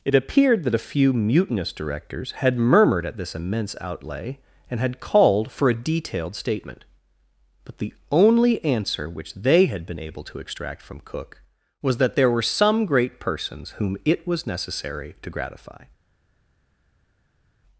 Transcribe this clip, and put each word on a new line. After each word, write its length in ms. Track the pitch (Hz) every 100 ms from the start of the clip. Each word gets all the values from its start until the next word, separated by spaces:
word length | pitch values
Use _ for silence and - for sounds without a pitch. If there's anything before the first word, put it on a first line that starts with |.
It 120 | -
appeared 480 | 131 - - 277 220
that 120 | 135
a 160 | 110 -
few 220 | 143 135
mutinous 580 | 123 107 143 190 107 85
directors 600 | - 78 73 - - -
had 240 | - 131 123
murmured 480 | 117 180 196 90
at 120 | 82 -
this 180 | 87
immense 400 | 87 87 113 101 -
outlay, 600 | 90 87 73 73 98 139 _ _ -
and 100 | 117
had 220 | 127 127
called 500 | - 208 147 101 110
for 180 | - 135
a 140 | 117
detailed 520 | 139 165 - 92 82
statement. 500 | 104 - 107 - 58 - _ _ _ _ _ _ _
But 120 | - -
the 160 | 104 _ _
only 540 | 147 214 233 240 233
answer 460 | 156 120 104 - 78
which 240 | 85 -
they 320 | 98 117 170
had 200 | 180 98
been 140 | 85 82
able 240 | 78 82
to 160 | - 78
extract 420 | - - 73 69
from 200 | - 67
Cook 420 | - 71 69 - - _ _ _
was 160 | 139 120
that 180 | 127 -
there 140 | 127
were 120 | 117
some 440 | - - 208 220 202
great 340 | 135 123 -
persons 520 | - 78 - 73 76
whom 260 | - 101 95 151
it 200 | 165 175
was 200 | 170 -
necessary 720 | 90 - - 73 73 71 -
to 80 | 85
gratify. 560 | 76 65 - - - - _ _ _ _ _ _ _ _ _ _ _ _ _ _ _ _ _ _